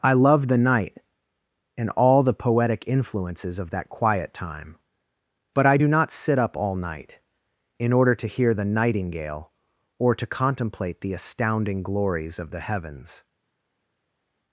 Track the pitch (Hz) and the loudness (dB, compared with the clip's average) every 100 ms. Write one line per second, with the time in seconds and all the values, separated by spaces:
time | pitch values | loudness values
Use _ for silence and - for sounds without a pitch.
0 | 135 131 135 151 131 123 127 123 95 - | 4 4 6 4 4 2 4 2 0 -10
1 | _ _ _ _ _ _ _ - 113 - | _ _ _ _ _ _ _ -6 -4 2
2 | 127 135 131 113 123 117 117 110 - 131 | 4 6 4 0 0 2 2 -2 -2 -2
3 | 123 107 90 87 90 87 85 95 - - | -2 -4 -6 -6 -8 -8 -6 -8 -8 -2
4 | 110 101 78 - 85 76 78 80 _ _ | 0 0 -4 -10 -12 -12 -16 -20 _ _
5 | _ _ _ _ _ 139 135 143 147 156 | _ _ _ _ _ 2 4 6 4 2
6 | 160 - - 135 117 73 101 95 87 76 | 0 -4 0 0 0 -2 -4 -4 -6 -10
7 | - - _ _ _ _ _ _ 120 123 | -16 -20 _ _ _ _ _ _ 2 4
8 | 127 120 110 - 120 104 101 110 117 107 | 4 2 -2 0 2 2 0 0 0 0
9 | 90 82 76 76 - _ _ _ _ _ | -4 -6 -8 -10 -14 _ _ _ _ _
10 | 123 113 117 - 131 131 113 - 92 - | 0 0 -4 -2 -2 -2 -6 -4 -8 -6
11 | 98 87 - - 113 110 104 95 92 101 | -6 -6 -8 -4 -2 0 -2 -4 -4 -2
12 | 98 85 80 82 80 85 101 104 80 69 | -2 -2 -6 -10 -10 -10 -6 -6 -6 -16
13 | 64 - _ _ _ _ _ _ _ _ | -18 -20 _ _ _ _ _ _ _ _
14 | _ _ _ _ _ | _ _ _ _ _